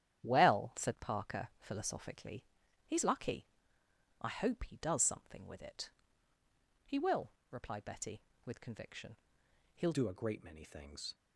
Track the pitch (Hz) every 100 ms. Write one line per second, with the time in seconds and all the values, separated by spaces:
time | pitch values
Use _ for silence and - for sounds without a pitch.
0 | _ _ 117 131 170 104 113 - - -
1 | - 107 - 101 - - - 101 - 110
2 | - - - 104 _ _ _ _ _ 339
3 | 214 175 - - - _ _ _ _ _
4 | _ _ 120 - 139 120 - 110 151 156
5 | - - - - 95 - - - - _
6 | _ _ _ _ _ _ _ _ - 277
7 | 359 233 - _ _ 127 - 104 104 95
8 | - 104 _ _ - 117 - 110 - -
9 | - - _ _ _ _ _ - 170 143
10 | 110 90 113 104 85 78 80 - 73 73
11 | - - _